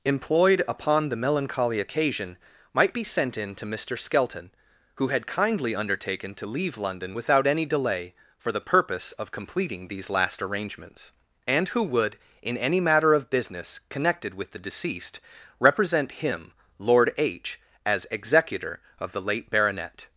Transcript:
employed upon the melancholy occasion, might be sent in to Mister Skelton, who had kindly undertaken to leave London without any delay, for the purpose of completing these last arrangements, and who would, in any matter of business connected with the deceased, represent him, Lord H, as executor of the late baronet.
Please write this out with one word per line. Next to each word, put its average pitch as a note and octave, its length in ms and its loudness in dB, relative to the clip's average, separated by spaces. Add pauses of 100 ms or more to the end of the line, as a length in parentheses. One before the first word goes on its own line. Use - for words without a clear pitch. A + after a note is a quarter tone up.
employed E3 600 4
upon D3+ 420 0
the B2 60 -2
melancholy B2+ 640 0
occasion, G#2 580 -2 (360)
might D#3 200 4
be A#3 100 -6
sent C3+ 340 -2
in G2+ 180 -6
to A#2 100 -10
Mister G#2+ 320 -6
Skelton, A#2 540 0 (440)
who C3+ 140 0
had B2+ 180 -2
kindly F3+ 480 0
undertaken G2 600 -4
to G#2 120 -8
leave C#3 300 -4
London F#2+ 400 -4
without C3+ 320 4
any D#3 200 2
delay, A2+ 480 -2 (240)
for A2+ 140 -4
the G2+ 80 0
purpose - 520 0
of - 200 -8
completing G#2 560 -6
these F#2+ 220 -8
last F#2 300 0
arrangements, G2 720 -8 (340)
and D3+ 240 2
who A#3+ 120 0
would, A#2+ 340 2 (260)
in A#2+ 140 -4
any C#3 240 2
matter D#3 320 4
of C#3+ 180 2
business G2+ 500 -2 (100)
connected C#3 440 -2
with F#2+ 180 -8
the - 60 -12
deceased, F#2 600 -6 (380)
represent D3+ 540 4
him, F#2+ 400 -4 (260)
Lord A#2+ 400 4
H, A#2 420 -4 (240)
as G#2 260 0
executor G#2 680 0 (200)
of F#2 120 -8
the G2 100 -4
late G#2 280 -4
baronet. G2 560 0 (100)